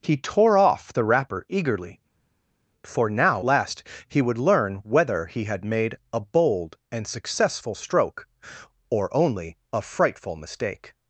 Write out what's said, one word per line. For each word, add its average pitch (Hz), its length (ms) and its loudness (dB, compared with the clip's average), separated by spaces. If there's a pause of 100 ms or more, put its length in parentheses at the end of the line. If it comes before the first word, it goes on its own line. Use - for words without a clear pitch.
He 151 140 2
tore 208 400 4
off - 340 2
the 123 120 0
wrapper 113 440 0
eagerly, 110 540 -2 (800)
for 120 240 0
now 117 380 0
last 127 440 0 (240)
he 143 120 2
would 120 160 0
learn 117 460 2
whether 107 440 0
he 110 180 -6
had 101 180 -6
made 113 340 -2 (160)
a 117 60 -2
bold 104 560 0 (160)
and 113 160 -6
successful - 640 -4
stroke, - 540 -2 (600)
or 101 260 0
only 104 400 0 (180)
a 110 80 -2
frightful - 540 -2
mistake. - 580 -8 (160)